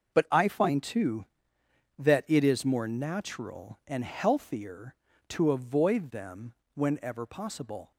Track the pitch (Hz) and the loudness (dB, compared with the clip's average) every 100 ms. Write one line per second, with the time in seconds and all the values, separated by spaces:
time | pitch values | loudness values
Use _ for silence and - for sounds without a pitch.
0 | _ - - 156 196 - 190 143 - 233 | _ 2 4 2 2 2 2 2 -2 -2
1 | 170 110 - _ _ _ _ _ _ - | -2 -4 -10 _ _ _ _ _ _ 0
2 | 143 139 - 156 139 127 135 127 113 117 | 4 4 4 4 4 2 0 0 -2 -4
3 | 147 190 - - 104 90 101 110 - 135 | -4 -6 -8 -10 -10 -12 -16 -18 -8 -6
4 | 117 - 196 285 - 110 101 90 120 _ | -6 0 2 2 -2 -8 -8 -12 -16 _
5 | _ _ _ - 156 135 123 143 170 233 | _ _ _ 2 4 2 0 2 2 2
6 | 147 113 95 92 120 _ _ - 143 147 | -4 -10 -10 -12 -16 _ _ -2 0 0
7 | 123 117 117 - 214 - 120 104 - | -4 -8 -10 -8 -10 -10 -10 -12 -12